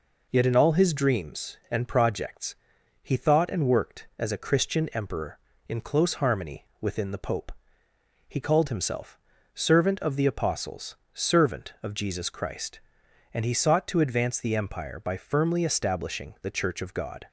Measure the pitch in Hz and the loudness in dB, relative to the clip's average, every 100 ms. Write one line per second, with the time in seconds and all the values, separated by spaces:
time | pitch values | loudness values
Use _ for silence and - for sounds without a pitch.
0 | _ _ _ 123 127 123 156 160 190 139 | _ _ _ 2 4 6 6 6 4 4
1 | 139 117 78 - - - _ 117 120 127 | 2 2 -2 -10 -12 -14 _ -4 0 2
2 | 117 104 76 - - - _ _ _ _ | 2 2 -8 -8 -14 -14 _ _ _ _
3 | - 131 - 151 175 180 131 120 - - | -2 0 4 4 4 0 4 4 2 -10
4 | - - 110 104 - 135 - 160 156 117 | -18 -6 -4 -4 0 0 2 -2 -2 -4
5 | 104 82 76 - _ _ - 117 - 143 | -4 -4 -6 -10 _ _ -8 -8 -2 0
6 | 175 - 135 104 80 69 _ _ 107 - | 0 0 0 0 -4 -10 _ _ -4 -2
7 | 98 98 - 92 - - _ _ _ _ | -4 -4 -4 -4 -4 -14 _ _ _ _
8 | _ _ _ 139 - 156 160 104 - - | _ _ _ -6 2 2 2 -2 -4 -6
9 | - _ _ _ _ - - 165 175 196 | -8 _ _ _ _ -8 4 4 4 0
10 | 160 139 139 - 104 80 - - - - | -4 0 0 0 -4 -2 -8 -12 -16 -18
11 | _ - - 170 147 - - - 101 104 | _ -8 2 4 4 0 -12 -10 -10 -4
12 | 104 87 85 - 85 - - - _ _ | -4 -4 -8 -6 -8 -6 -12 -14 _ _
13 | _ _ _ 120 113 120 160 170 - 175 | _ _ _ -4 -2 0 2 2 2 0
14 | 147 120 120 - 117 107 101 80 73 73 | 2 2 -2 -2 -2 -2 -2 -6 -10 -8
15 | - 95 - 147 165 175 165 - 101 90 | -6 -6 -2 0 2 0 0 0 0 -2
16 | 76 - 76 - 98 - 95 - 90 - | -4 -8 -12 -10 -8 -2 -4 -4 -6 -6
17 | 80 - - | -6 -10 -14